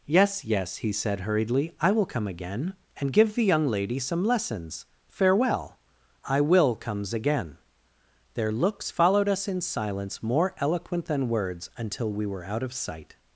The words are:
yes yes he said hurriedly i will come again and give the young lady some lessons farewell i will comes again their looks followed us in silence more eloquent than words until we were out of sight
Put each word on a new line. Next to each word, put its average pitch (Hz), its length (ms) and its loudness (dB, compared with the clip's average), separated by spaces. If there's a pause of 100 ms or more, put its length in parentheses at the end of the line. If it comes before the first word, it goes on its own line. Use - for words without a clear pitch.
yes 190 380 4
yes 101 340 -2
he 107 140 -2
said 101 300 -2
hurriedly 110 580 0
i 175 120 2
will 220 140 2
come 107 220 -4
again 95 480 -6 (220)
and 135 160 -2
give 214 220 4
the 233 100 2
young 156 220 4
lady 107 320 0
some 175 260 -2
lessons 107 600 -4 (220)
farewell 190 680 2 (480)
i 139 160 2
will 151 340 6
comes 101 380 -4
again 113 440 -2 (760)
their 110 180 0
looks 151 380 -2
followed 196 380 2
us 196 200 -2
in 185 140 -2
silence 101 640 -4
more 139 360 0
eloquent 170 460 -2
than 135 240 0
words 95 480 -2
until 113 340 -4
we 104 140 -2
were 95 200 -6
out 107 180 -2
of 127 100 -6
sight - 420 -10 (200)